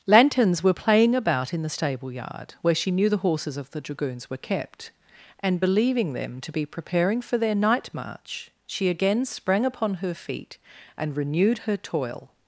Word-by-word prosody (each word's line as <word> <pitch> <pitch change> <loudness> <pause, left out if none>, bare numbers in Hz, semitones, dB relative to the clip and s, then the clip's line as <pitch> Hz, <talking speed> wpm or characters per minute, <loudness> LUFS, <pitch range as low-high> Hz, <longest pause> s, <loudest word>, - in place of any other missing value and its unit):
Lanterns 215 - +7
were 190 -1 +6
playing 220 +5 +5
about 130 - 0
in 165 -2 -2
the 155 - -3
stable 130 -4 -3
yard, 125 -1 -10
where 170 -1 +3
she 170 +4 0
knew 195 +4 +3
the 210 -1 +1
horses 155 -6 -1
of 140 -1 -8
the 155 - -7
dragoons 135 -4 -6
were 130 - -6
kept, - - -6 0.5
and 185 -2 0
believing 210 - +2
them 125 0 -6
to 160 - -9
be 150 -1 -2
preparing 175 +8 0
for 240 0 -1
their 225 -2 +1
night 215 +4 +2
march, - - -9 0.2
she 190 - -1
again 195 +7 +2
sprang 205 -3 0
upon 245 -6 -1
her 180 -1 -4
feet, - - -9 0.4
and 150 -2 -4
renewed 170 +11 +2
her 210 -2 -1
toil. 135 -10 -6
185 Hz, 185 wpm, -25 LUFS, 150-215 Hz, 0.5 s, Lanterns